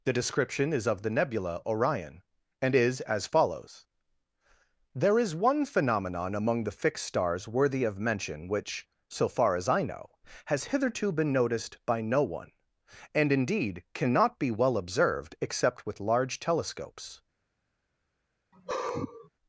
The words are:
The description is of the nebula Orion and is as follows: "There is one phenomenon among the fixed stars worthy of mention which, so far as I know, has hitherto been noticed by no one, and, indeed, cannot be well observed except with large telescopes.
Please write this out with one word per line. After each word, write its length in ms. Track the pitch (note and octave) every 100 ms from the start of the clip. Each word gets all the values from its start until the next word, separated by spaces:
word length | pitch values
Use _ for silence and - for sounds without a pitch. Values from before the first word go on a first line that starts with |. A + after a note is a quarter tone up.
The 100 | -
description 600 | A#2+ B2 - B2 - C#3+
is 140 | C#3+ G#2+
of 160 | G2
the 80 | G#2+
nebula 500 | A#2 D#3 A2 F2+ E2+
Orion 600 | - A2 C3 D#3+ E2 E2 _ _ _ _
and 140 | C3
is 280 | C3 A#2+ B2+
as 260 | - G#2+ -
follows: 580 | D#3+ A#2+ D2 - - _ _ _ _ _ _ _ _ _ _ _
"There 240 | C3 F3+ A3
is 160 | A3+
one 280 | D#3+ A3+ D4
phenomenon 720 | C#4 G3 C3+ G#2+ F#2+ F2 F#2
among 300 | G#2 G#2+ A#2
the 140 | G#2+ -
fixed 280 | D#3 -
stars 420 | - - F2+ F2+ A2
worthy 360 | A#2 C#3+ C3
of 160 | A2+ G2
mention 480 | A2+ G#2 - D2+ F2
which, 420 | G2+ - - - _ _
so 180 | - A#2+
far 260 | - A2+
as 140 | F2+ F#2
I 140 | F3
know, 260 | B2+ G1+ - _ - -
has 280 | - C#3+ -
hitherto 380 | C#4 C4 - G#3
been 200 | D#3 D#3
noticed 460 | C3+ A#2+ A2+ - -
by 160 | - A#2
no 220 | A2 C3+
one, 280 | B2 D#2 - _ _ _ _ - -
and, 180 | D3+ D3
indeed, 520 | C#3 B2+ G#3+ A2+ F2 _
cannot 460 | - C3 C3+ G#3+ -
be 100 | C3
well 260 | G#2+ C3
observed 600 | A2 F2+ G#2 D#3+ C#2 D2+ -
except 460 | - - C3 -
with 140 | - -
large 400 | G2+ A#2+ C3 -
telescopes. 840 | - E3 F#2 - D2 - - - _ _ _ _ _ _ _ _ _ _ _ _ _ _ - - - - - - - _